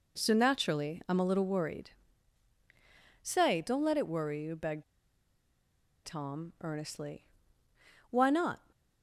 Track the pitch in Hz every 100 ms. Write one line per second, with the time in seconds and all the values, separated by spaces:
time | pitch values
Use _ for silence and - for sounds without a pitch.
0 | _ - - 220 254 269 - 151 147 175
1 | - 185 185 190 190 190 156 - - _
2 | _ _ _ _ _ _ _ _ _ -
3 | - _ - - 330 175 160 262 311 302
4 | 196 165 151 147 156 160 160 156 - _
5 | _ _ _ _ _ _ _ _ _ _
6 | - 156 139 143 170 - 165 151 151 -
7 | 147 156 _ _ _ _ _ _ - -
8 | _ 240 269 302 320 - _ _ _ _